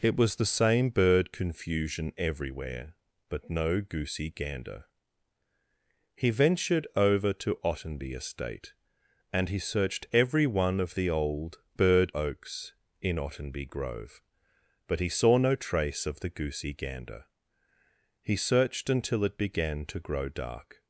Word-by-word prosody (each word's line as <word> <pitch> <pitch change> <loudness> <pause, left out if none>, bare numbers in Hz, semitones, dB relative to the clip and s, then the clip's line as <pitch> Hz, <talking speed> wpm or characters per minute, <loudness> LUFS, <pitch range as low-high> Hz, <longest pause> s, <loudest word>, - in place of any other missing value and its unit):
It 115 -1 +3
was 115 -4 +4
the 115 - +2
same 115 +4 +5
bird 90 -5 +5
confusion 80 -2 -4
everywhere, 70 -2 -5 0.3
but - - -7
no 85 +4 +1
goosey 80 -4 -5
gander. 70 -5 -8 1.3
He 125 - +2
ventured 160 +5 +3
over 100 0 +4
to 95 - -3
Ottenby 70 -4 -4
estate, 65 - -8 0.6
and 95 -1 +1
he 100 0 -2
searched 95 +1 -1
every 125 +6 +5
one 95 -5 +1
of 90 -1 -2
the 90 -2 0
old, 80 0 -2
bird 90 -1 +5
oaks 75 -2 -5 0.3
in 90 -3 -1
Ottenby 70 -2 -6
grove, - - -8 0.7
but - - -1
he 90 -1 0
saw 120 +7 +6
no 130 +1 +4
trace 75 - -2
of 75 0 -5
the 90 - -5
goosey 75 -3 -6
gander. 65 -3 -9 1.0
He 105 - -1
searched 125 +5 +2
until 120 -5 +1
it 105 +1 -1
began 75 -6 -2
to - - -7
grow 70 0 -4
dark. - - -10
90 Hz, 135 wpm, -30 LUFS, 75-105 Hz, 1.3 s, saw